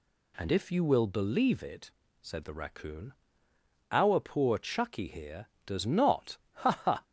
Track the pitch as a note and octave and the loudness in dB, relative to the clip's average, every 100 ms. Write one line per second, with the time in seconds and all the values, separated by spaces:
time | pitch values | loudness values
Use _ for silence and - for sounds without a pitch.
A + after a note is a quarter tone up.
0 | _ _ _ - E2+ F#3 - F3 D#3+ B2+ | _ _ _ -8 -2 -2 0 -2 4 4
1 | A2 G#2 G2 D3+ C4 B2 C#2+ - - _ | 4 0 0 2 2 0 -4 -12 -18 _
2 | _ _ - E2 D2+ D2+ D2 - D#2 D#2 | _ _ -10 -8 -8 -8 -8 -8 -10 -10
3 | A#2 - _ _ _ _ _ _ _ A#2 | -12 -16 _ _ _ _ _ _ _ 2
4 | G3+ F3 - D3+ B2+ G#2+ - - A#3 - | 4 2 0 2 4 2 0 -4 -2 -4
5 | E2+ E2+ D2 E2 A2+ _ - F#2+ G2+ F3+ | -8 -8 -10 -12 -14 _ -6 -4 0 4
6 | C4+ - - - _ - C4 - - - | 4 2 -4 -20 _ -2 -2 0 0 0
7 | _ | _